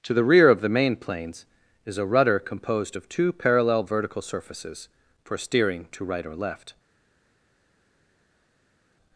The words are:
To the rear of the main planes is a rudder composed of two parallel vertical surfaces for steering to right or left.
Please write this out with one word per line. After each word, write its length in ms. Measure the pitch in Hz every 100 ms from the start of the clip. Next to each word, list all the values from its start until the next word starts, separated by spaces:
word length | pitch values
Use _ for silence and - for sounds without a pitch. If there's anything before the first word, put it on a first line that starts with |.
To 120 | -
the 80 | 117
rear 260 | 120 180 156
of 120 | 98
the 80 | 104
main 260 | 117 135
planes 500 | 110 - 87 82 82 - _ _ _
is 140 | - 98
a 80 | 98
rudder 320 | 127 127 101
composed 580 | - 101 - 107 98 95
of 140 | _
two 240 | - 175
parallel 500 | 170 127 123 117 113
vertical 380 | 92 107 104 -
surfaces 680 | - 98 - - - 78 - _ _ _ -
for 100 | 101
steering 520 | - 127 104 87 82
to 140 | - 92
right 200 | 87 80
or 100 | 78
left. 380 | 98 80 - _ _ _ _ _ _ _ _ _ _ _ _ _ _ _ _ _ _ _ _ _ _ _ _